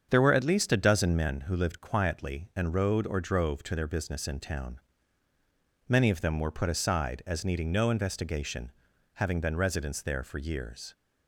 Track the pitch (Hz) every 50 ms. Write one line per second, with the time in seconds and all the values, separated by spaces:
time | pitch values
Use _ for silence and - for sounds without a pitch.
0 | _ _ - 127 131 139 139 131 127 147 185 208 - - 131 98 92 104 107 -
1 | 101 87 85 82 78 76 67 69 67 87 92 87 90 85 - - - - - 107
2 | 98 85 76 - - 69 69 71 87 - _ 95 90 82 80 95 98 101 107 110
3 | 107 92 - 95 85 - 95 90 85 78 71 - - - - 80 80 76 85 80
4 | - - 73 73 - - 71 - - - 78 69 65 62 62 - _ _ _ _
5 | _ _ _ _ _ _ _ _ _ _ _ _ _ _ _ _ _ - 120 127
6 | 127 110 98 82 - 82 78 78 78 78 - - - 85 80 - - 110 92 82
7 | 73 62 65 - - - 87 - - 95 90 82 80 80 87 104 113 117 117 107
8 | 101 92 - - 87 78 80 73 71 - - 64 58 60 _ _ _ _ _ _
9 | _ _ _ - 104 90 90 85 80 80 78 82 95 95 - 80 71 73 69 -
10 | - 73 71 64 62 - - 76 71 82 80 69 62 57 - - - - - _
11 | _ _ _ _ _